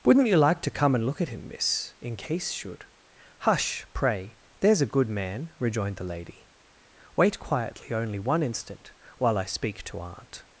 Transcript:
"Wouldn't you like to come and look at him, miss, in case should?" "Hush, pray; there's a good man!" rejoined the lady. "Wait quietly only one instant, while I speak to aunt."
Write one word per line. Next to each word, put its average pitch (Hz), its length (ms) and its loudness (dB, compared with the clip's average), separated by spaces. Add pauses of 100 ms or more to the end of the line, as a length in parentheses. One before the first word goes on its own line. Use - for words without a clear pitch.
"Wouldn't 254 240 8
you 202 100 6
like 156 260 4
to - 80 -2
come 139 240 4
and 113 100 0
look 139 160 -2
at 151 80 -2
him, 113 180 -10
miss, - 540 -4
in 117 160 -6
case 175 340 -6
should?" - 340 -10 (540)
"Hush, - 540 0
pray; 107 440 -2 (220)
there's 196 220 4
a 135 60 2
good 127 220 2
man!" 104 500 -4
rejoined 107 380 0
the 95 60 -8
lady. 85 440 -10 (680)
"Wait 202 220 4
quietly - 580 -4
only 113 220 -2
one 127 240 0
instant, - 520 -6 (260)
while 117 180 4
I 95 80 0
speak - 400 -6
to - 140 -8
aunt." - 440 -14 (160)